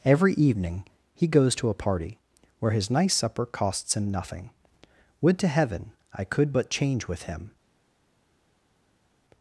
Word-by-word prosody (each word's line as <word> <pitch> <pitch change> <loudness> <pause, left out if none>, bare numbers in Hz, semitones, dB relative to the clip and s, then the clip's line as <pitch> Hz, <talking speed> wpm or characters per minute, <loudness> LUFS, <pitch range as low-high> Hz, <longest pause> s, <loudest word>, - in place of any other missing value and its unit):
Every 145 +9 +6
evening 95 - +1 0.3
he 175 - 0
goes 145 -6 +5
to 115 - -1
a 105 - -2
party, 95 -6 -4 0.4
where 115 -1 -1
his 105 -3 -1
nice 180 +9 +3
supper 115 +1 0
costs 100 -5 -2
him 105 -2 -3
nothing: 90 -3 -8 0.7
would 175 +5 +5
to 195 - +1
Heaven 150 - -1 0.2
I 100 - -6
could 145 +8 0
but 125 -2 0
change 135 -6 -1
with - - -7
him! - - -11
120 Hz, 145 wpm, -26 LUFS, 100-150 Hz, 0.7 s, Every